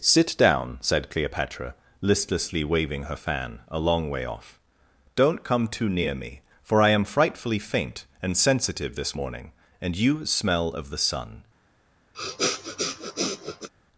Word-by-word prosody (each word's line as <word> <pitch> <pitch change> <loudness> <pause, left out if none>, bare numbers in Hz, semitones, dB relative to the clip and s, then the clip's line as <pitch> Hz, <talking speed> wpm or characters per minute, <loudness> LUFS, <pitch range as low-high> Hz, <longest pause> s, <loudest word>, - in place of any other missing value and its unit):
"Sit 165 0 +7
down," 60 +2 +4
said - - +1
Cleopatra, 60 -1 -4 0.3
listlessly 100 -5 +1
waving 75 -2 -1
her - - -7
fan, - - -5
"a 80 - -5
long 85 -1 +1
way 65 -3 -4
off. 60 - -10 0.6
Don't - - +4
come 120 -2 +1
too 115 -1 -2
near 90 -6 0
me, 65 - -11 0.2
for 110 0 +4
I 105 0 +8
am 105 -1 +5
frightfully 120 -2 +1
faint 105 - -4 0.2
and 90 -1 -2
sensitive 135 +2 +3
this - - -4
morning, 70 -3 -8 0.3
and 90 -2 -3
you 145 +8 +2
smell 85 -2 +2
of - - -8
the - - -8
Sun. - - -1
90 Hz, 135 wpm, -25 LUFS, 75-110 Hz, 0.6 s, I